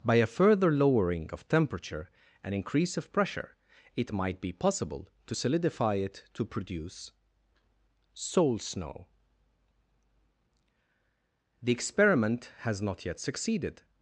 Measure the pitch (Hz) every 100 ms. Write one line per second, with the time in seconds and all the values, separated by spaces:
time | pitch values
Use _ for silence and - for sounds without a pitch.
0 | 117 117 113 - 196 208 185 143 143 123
1 | 90 85 78 - - 156 156 92 - 78
2 | - _ _ _ 95 98 - 143 175 -
3 | - - 196 - - _ _ _ _ -
4 | 120 104 95 92 92 - 190 - 85 71
5 | - _ - 120 123 165 165 - 113 101
6 | 98 - _ - 113 - 90 87 82 -
7 | - _ _ _ _ _ _ _ _ _
8 | _ - - - 151 110 - 98 78 -
9 | - _ _ _ _ _ _ _ _ _
10 | _ _ _ _ _ _ _ _ _ _
11 | _ _ _ _ _ _ 117 120 - -
12 | 208 160 107 120 - - 117 98 101 92
13 | 90 80 - - - 220 101 - _ _